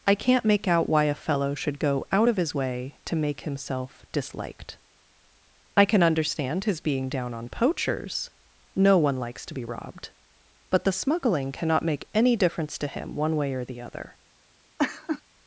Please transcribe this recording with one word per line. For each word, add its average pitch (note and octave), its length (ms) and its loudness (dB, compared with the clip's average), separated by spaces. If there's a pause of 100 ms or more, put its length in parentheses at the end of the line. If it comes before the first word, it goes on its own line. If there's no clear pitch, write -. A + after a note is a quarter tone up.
I G3+ 80 6
can't B3+ 300 2
make G#3 220 4
out E3+ 220 2
why D3+ 160 4
a D3 100 0
fellow C#3+ 400 0
should C#3+ 240 -4
go C#3 320 0
out A3+ 180 4
of A3 100 2
his E3+ 180 -2
way C3 500 -4
to - 100 -4
make D3 260 -2
himself C3+ 720 -6
disliked. - 680 -8 (960)
I G3+ 100 8
can G3 180 4
understand D#3 640 0
his F3+ 160 -2
being C3+ 280 -2
down B2 240 -4
on A#2 160 -8
poachers; - 840 -2 (440)
no G3 220 6
one C#3+ 220 2
likes A#2+ 280 -8
to - 60 -12
be A#2+ 120 -4
robbed, - 480 -10 (580)
but F#3 160 2
the F#3+ 80 2
smuggling G3 580 0
cannot D#3+ 320 0
make D#3 300 -2
any A#3+ 240 4
difference E3 420 0
to D3 80 -4
him - 280 -8
one D#3 200 0
way C#3+ 180 0
or B2+ 120 -4
the A#2+ 160 -10
other." - 360 -12 (1300)